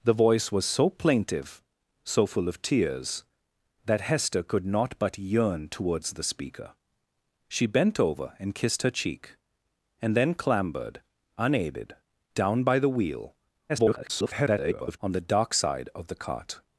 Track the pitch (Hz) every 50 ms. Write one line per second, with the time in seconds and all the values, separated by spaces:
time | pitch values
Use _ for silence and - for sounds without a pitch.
0 | _ 120 113 110 113 113 113 113 - - 104 98 90 - - - 135 190 - -
1 | - - 131 117 98 - - 73 67 - - - _ _ _ _ _ _ _ _
2 | _ - - 117 104 - - 104 90 87 85 - - - 147 123 90 73 65 65
3 | 64 - - - _ _ _ _ _ _ _ _ _ _ _ _ _ - 107 101
4 | 92 - 156 147 - - - 95 87 - - 101 90 95 101 104 120 127 - _
5 | 104 95 - - 98 95 104 117 113 104 90 80 76 78 - - 95 87 85 80
6 | 78 - - - 78 - - - 71 64 - - - - - _ _ _ _ _
7 | _ _ _ _ _ _ _ _ _ _ - - 120 107 - 127 175 214 - -
8 | 107 82 73 69 69 - - - 95 101 98 - - 117 - - - 127 - -
9 | - 95 69 - - - - _ _ _ _ _ _ _ _ _ _ _ _ _
10 | - 110 107 120 127 160 175 - - 139 120 101 95 87 69 65 58 55 - -
11 | _ _ _ _ _ _ _ - 113 131 147 117 87 76 64 55 55 - - _
12 | _ _ _ _ _ _ _ - 98 95 110 123 123 127 127 135 135 139 131 120
13 | 101 78 67 57 53 - _ _ _ _ _ _ _ - 151 - 113 110 113 -
14 | - - - - 104 - - - 139 127 104 104 - - - - - - - -
15 | - 98 90 92 87 - 107 101 113 - - - - 78 69 65 64 - _ -
16 | 87 - 92 _ - - 65 58 - - - - _ _ _